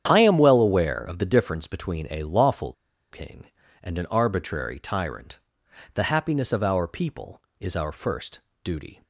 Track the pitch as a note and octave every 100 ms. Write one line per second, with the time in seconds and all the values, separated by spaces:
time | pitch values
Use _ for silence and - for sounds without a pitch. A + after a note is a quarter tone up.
0 | - F#3 A3+ E3+ D3 B2 A2 F#2 D#2+ A#1+
1 | C#2+ F2 F#2+ A#2+ - E2 - - - E2
2 | D2+ D#2 D2+ F#2+ C3+ - C2 - _ _
3 | _ - - - - _ _ _ - F2
4 | F2 A2+ A#2 F#2 - D#2 A#1+ C2+ - G2
5 | E2 A1 - - _ _ _ - - -
6 | G2+ D#3 D#3+ C#3+ B2 G#2+ G2 F#2+ E2+ -
7 | E3 - G1+ - _ _ G2 F2+ D2+ -
8 | - C#2+ - - _ _ - D#2+ - -